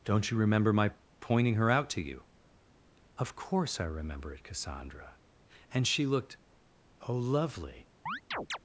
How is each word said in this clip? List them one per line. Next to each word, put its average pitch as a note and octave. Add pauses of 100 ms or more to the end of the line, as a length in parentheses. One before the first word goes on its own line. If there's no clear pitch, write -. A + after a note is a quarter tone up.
"Don't G#2
you A#2
remember G#2+
my G#2 (280)
pointing A#2
her A2+
out C3+
to G2
you?" C#2 (960)
"Of -
course -
I F2+
remember D#2
it, C2+
Cassandra; C#2 (520)
and C3
she C#3+
looked C3 (680)
oh, B2
lovely!" B2 (800)